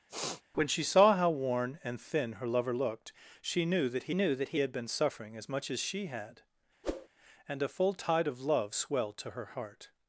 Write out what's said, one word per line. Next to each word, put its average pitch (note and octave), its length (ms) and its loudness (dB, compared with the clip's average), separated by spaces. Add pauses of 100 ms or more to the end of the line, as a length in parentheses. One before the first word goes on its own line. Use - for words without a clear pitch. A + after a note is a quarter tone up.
(560)
When D3+ 120 2
she D#3 160 -2
saw G3+ 300 10
how F3 180 4
worn C3 520 0
and A#2+ 160 -4
thin B2 340 -2
her A#2+ 140 -6
lover B2 260 2
looked, A#2+ 380 -2 (300)
she E3+ 240 -2
knew E3+ 240 2
that B2 140 -4
he D#3 120 -4
knew F3+ 220 2
that C3 140 -4
he D#3+ 120 -2
had C3+ 140 0
been A#2+ 160 -6
suffering A2+ 480 -2
as G#2+ 100 -12
much C3+ 240 -6
as B2+ 80 -4
she G3 280 -6
had, A2+ 340 -10 (1080)
and C#3+ 160 -4
a C3 40 -2
full F#3+ 260 0
tide E3 340 0
of B2+ 160 -6
love B2+ 320 0
swelled A#2 440 -2
to - 120 -10
her A2 160 -8
heart. - 440 -12 (180)